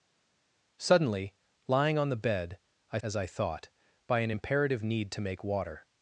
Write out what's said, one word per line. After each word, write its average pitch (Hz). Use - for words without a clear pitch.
Suddenly, 110
lying 147
on 143
the 127
bed, 95
I 113
as 104
I 98
thought, 85
by 117
an 113
imperative 135
need 110
to -
make 95
water. 95